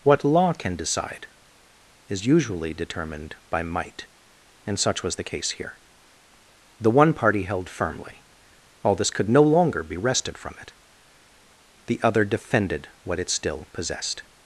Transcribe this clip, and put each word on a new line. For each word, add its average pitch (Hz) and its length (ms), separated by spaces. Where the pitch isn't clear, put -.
What 143 200
law 165 300
can 90 220
decide, - 520
is 98 160
usually 107 480
determined 78 640
by 85 140
might, 85 440
and 101 140
such - 240
was 87 120
the 90 80
case - 280
here. - 280
The 110 120
one 147 220
party 104 300
held 92 260
firmly 76 540
all 101 120
this 101 160
could - 180
no 139 140
longer 151 400
be 82 140
wrested 120 400
from - 240
it - 120
the - 120
other 113 200
defended 101 640
what 87 160
it 90 100
still 76 440
possessed. - 500